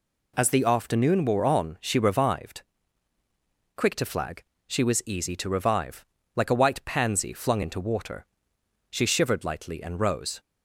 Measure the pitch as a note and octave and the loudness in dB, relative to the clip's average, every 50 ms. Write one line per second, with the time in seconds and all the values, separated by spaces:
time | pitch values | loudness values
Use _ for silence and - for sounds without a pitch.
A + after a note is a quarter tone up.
0 | _ _ _ _ _ _ _ - B2+ - - C3 B2+ A#2 A#2+ A#2 - - A#2+ A#2 | _ _ _ _ _ _ _ 0 0 4 2 4 4 4 2 2 0 0 2 2
1 | A#2+ D3 F#3 G3 D#3 A#2+ G#2 G2 G2+ C3 D3+ A2+ E2+ D#2+ D#2+ - - - - C3 | 4 4 4 2 2 2 2 2 2 2 2 2 0 -4 -10 -10 -8 0 0 2
2 | G#2+ G#2 F#2+ C3 C#3 B2+ F2 - - - - - _ _ _ _ _ _ _ _ | 2 4 4 4 2 2 0 -2 -6 -16 -18 -20 _ _ _ _ _ _ _ _
3 | _ _ _ _ _ _ _ _ _ _ _ _ _ _ _ - - G#3 - - | _ _ _ _ _ _ _ _ _ _ _ _ _ _ _ 0 0 0 0 0
4 | C3 - - F2+ C#2 B1+ F2 - _ _ _ _ _ _ - - B2+ A#2 A#2 - | -6 -4 -2 -4 -4 -4 -8 -16 _ _ _ _ _ _ -2 0 2 2 2 0
5 | - - G2+ F2+ - - F2+ - - F#2+ F#2+ F#2 F2+ A#2 A2 G2 D#2 B1+ - - | -2 -4 -6 -4 -4 -6 -6 -6 -4 -2 -2 2 2 2 2 2 -2 -6 -12 -18
6 | _ _ _ _ _ _ _ - A2 - B2 A#2+ C3 C#3 C3 - _ - - D3+ | _ _ _ _ _ _ _ -2 0 0 4 4 4 2 2 -2 _ -4 -2 0
7 | B2 A2+ G#2 F#2+ - A#1+ B1 - - C3 A#2 G#2+ F2+ D#2+ - G2 F2+ A2 A2+ G2+ | 0 0 0 -2 -4 -6 -10 -4 -2 0 0 0 -2 -4 -4 -6 -4 -2 -4 -4
8 | - - A1+ G1+ - _ _ _ _ _ _ _ _ _ _ _ _ _ - - | -4 -8 -12 -12 -14 _ _ _ _ _ _ _ _ _ _ _ _ _ -2 0
9 | B2 - - - E3 B2 A2 F2 - E2+ D2+ - - - E2 D#2+ - E2+ F2 F2 | 0 2 4 2 2 2 2 0 0 -6 -6 -6 -8 -10 -10 -8 -6 -8 -2 0
10 | G#2+ G2+ E2 A1+ B1 - - - _ _ _ _ | 0 0 0 -2 -6 -8 -10 -10 _ _ _ _